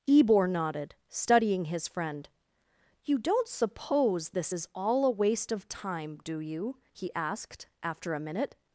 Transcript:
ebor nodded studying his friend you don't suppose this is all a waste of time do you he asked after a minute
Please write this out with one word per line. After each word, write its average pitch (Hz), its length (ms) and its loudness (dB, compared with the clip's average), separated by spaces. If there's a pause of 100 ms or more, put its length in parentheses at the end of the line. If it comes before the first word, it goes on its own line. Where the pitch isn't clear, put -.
ebor 226 400 8
nodded 160 480 -4 (140)
studying 214 560 2
his 165 220 -6
friend 151 420 -8 (720)
you 285 140 0
don't 415 300 0
suppose 214 800 0
this 180 240 -4
is 175 240 -6
all 226 300 0
a 262 60 4
waste 208 420 0
of 208 160 -6
time 156 560 -8
do 160 160 -4
you 160 360 -6 (160)
he - 220 -8
asked - 540 -6 (160)
after 165 300 -6
a 147 60 -4
minute 160 360 -4 (180)